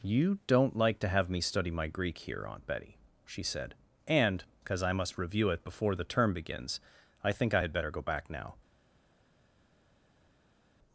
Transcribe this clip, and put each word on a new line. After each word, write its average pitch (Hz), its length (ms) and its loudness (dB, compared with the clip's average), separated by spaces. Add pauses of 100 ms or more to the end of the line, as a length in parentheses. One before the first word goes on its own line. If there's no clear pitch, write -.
"You 151 460 2
don't 131 280 6
like 113 240 2
to 104 80 0
have 92 220 2
me 90 120 0
study 87 280 0
my 82 180 -2
Greek 87 320 -4
here, 50 280 -8
Aunt 52 180 -12
Betty," - 320 -8 (280)
she - 180 -10
said; 64 320 -6 (320)
"and, 113 360 2 (200)
because 92 180 -2
I 92 120 2
must 92 240 -2
review 95 320 0
it 85 140 -2
before 101 320 -2
the 90 80 -6
term 113 300 2
begins, 78 460 -6 (440)
I 104 80 4
think 110 220 0
I 95 80 6
had 85 140 0
better 78 180 -2
go 80 100 -6
back 76 280 -4
now." 64 260 -10 (2500)